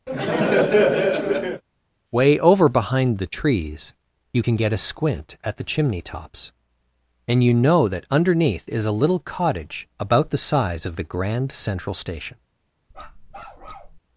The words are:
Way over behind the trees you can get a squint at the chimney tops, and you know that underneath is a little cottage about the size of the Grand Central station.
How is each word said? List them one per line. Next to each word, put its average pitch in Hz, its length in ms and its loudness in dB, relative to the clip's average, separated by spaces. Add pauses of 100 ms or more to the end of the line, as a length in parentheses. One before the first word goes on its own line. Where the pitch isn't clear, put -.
(2000)
Way 135 300 4
over 175 300 6
behind 123 480 2
the 98 100 -4
trees 82 640 -4 (380)
you 120 100 2
can 117 160 2
get 110 180 0
a 107 40 0
squint - 680 -4
at 107 140 -6
the 104 60 -8
chimney 117 400 0
tops, - 480 -12 (760)
and 123 160 2
you 120 80 6
know 127 360 4
that 92 240 -4
underneath 165 580 2
is 110 160 -2
a 107 60 0
little 151 280 0
cottage - 680 -4 (120)
about 117 300 2
the - 80 -2
size 98 480 -2
of 87 120 -6
the 90 60 -6
Grand 107 480 -4
Central 98 440 -4
station. - 420 -10 (1800)